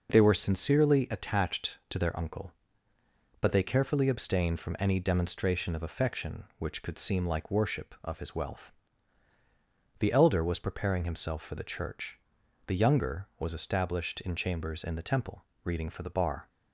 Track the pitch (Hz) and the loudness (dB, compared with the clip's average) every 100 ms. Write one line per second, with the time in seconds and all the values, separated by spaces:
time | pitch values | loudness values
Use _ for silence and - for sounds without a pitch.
0 | - 113 107 101 - 98 - 143 151 143 | 6 6 8 6 4 2 4 4 6 4
1 | 127 110 - 104 90 - - - _ 90 | 2 -6 -2 0 0 -2 -8 -12 _ -2
2 | 85 - 80 - 85 _ _ _ _ _ | -2 -2 -6 -6 -12 _ _ _ _ _
3 | _ _ _ _ 98 98 90 127 135 143 | _ _ _ _ 2 2 2 0 2 2
4 | 135 120 - 95 85 85 - - 98 95 | 2 2 2 2 2 0 -4 -2 0 2
5 | 92 90 87 - 95 90 - 80 82 - | 2 2 0 0 0 0 -2 -4 -6 -2
6 | 131 - 82 82 - _ 78 - - 82 | -2 -2 -8 -10 -14 _ -6 -6 -6 0
7 | - 92 87 80 - 104 104 - - - | 0 0 0 -2 0 -2 0 -4 -10 -12
8 | - 80 73 85 71 - - _ _ _ | -10 -8 -6 -6 -6 -8 -18 _ _ _
9 | _ _ _ _ _ _ _ _ _ _ | _ _ _ _ _ _ _ _ _ _
10 | 107 127 160 92 82 85 101 - 101 92 | 2 6 4 4 0 -2 -4 -4 -2 -2
11 | 85 82 - 78 - 76 - - 85 - | -2 -2 -2 -4 -8 -10 -8 -8 -8 -8
12 | - - _ _ _ _ - 90 113 143 | -14 -14 _ _ _ _ -6 2 4 4
13 | 67 78 - _ 82 80 - 98 87 87 | 0 -4 -10 _ -6 -2 -2 -2 -2 -4
14 | - - 92 85 95 85 80 78 - 80 | -4 -8 -6 -4 -4 -4 -4 -6 -6 -6
15 | - 135 - - _ _ 87 82 80 - | -2 -2 -4 -16 _ _ -6 -4 -4 -6
16 | 82 95 85 71 - _ _ | -6 -2 -2 -2 -12 _ _